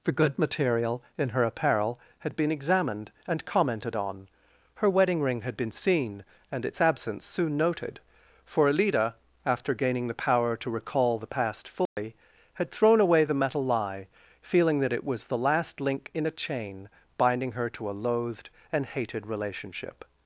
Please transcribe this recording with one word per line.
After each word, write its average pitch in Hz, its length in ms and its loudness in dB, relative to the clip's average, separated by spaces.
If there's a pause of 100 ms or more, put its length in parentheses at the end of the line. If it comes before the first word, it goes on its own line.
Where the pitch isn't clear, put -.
The - 80 0
good 143 280 0
material 123 640 0 (120)
in 139 140 -2
her 120 140 2
apparel 117 560 0 (200)
had - 160 -6
been 156 160 0
examined 139 600 -2 (160)
and 160 180 -4
commented 120 500 0
on; 98 340 -4 (460)
her 208 140 2
wedding 185 320 2
ring 127 200 0
had 123 140 -6
been 113 160 -2
seen 117 520 0 (280)
and 123 140 -4
its - 160 -4
absence 143 420 0
soon 160 320 -2
noted, 165 440 -2 (440)
for 151 240 4
Alida, 143 480 2 (300)
after 127 300 0
gaining 127 320 0
the 117 100 -6
power 120 400 2
to 123 140 -6
recall 117 480 0
the 107 80 -10
past 117 400 -4
fully, - 480 -6 (400)
had 165 160 -4
thrown 220 280 6
away 170 260 6
the 143 120 0
metal 139 260 0
lie, 101 440 -2 (340)
feeling 165 380 4
that 131 140 2
it - 120 -4
was 127 200 -4
the 131 120 -2
last 147 420 0
link 139 360 -2
in 156 100 -2
a 156 60 -2
chain 101 580 -8 (300)
binding 123 320 2
her 120 180 -4
to 110 200 -6
a 101 40 -4
loathed 120 560 -4 (220)
and 143 160 -2
hated 110 400 -6
relationship. 104 760 -8 (220)